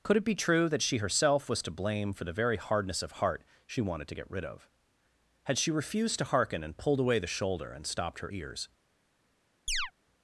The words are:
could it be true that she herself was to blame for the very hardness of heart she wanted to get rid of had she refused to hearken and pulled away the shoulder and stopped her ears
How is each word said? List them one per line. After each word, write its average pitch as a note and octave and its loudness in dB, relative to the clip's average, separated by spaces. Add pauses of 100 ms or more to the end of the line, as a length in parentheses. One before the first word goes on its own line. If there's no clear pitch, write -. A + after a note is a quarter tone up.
could G#3 4
it G#3 2
be A3 2
true E3+ 4
that D3+ 0
she - 0
herself C#3 2
was A#2 0
to F#2+ -6
blame G2+ -2
for - -8
the E2+ -4
very A2+ 2
hardness G2 0
of D#2+ -10
heart F2 0 (240)
she - -2
wanted E2 -2
to E2 -8
get - -10
rid F2+ -6
of A1 -14 (760)
had C3+ 0
she - 0
refused G#3+ 0
to C#3 0
hearken A2 2
and D#2+ -8
pulled C#3+ 2
away B2 4
the F2 -2
shoulder E2+ -2
and - -12
stopped - -4
her - -6
ears D#2+ -8 (1600)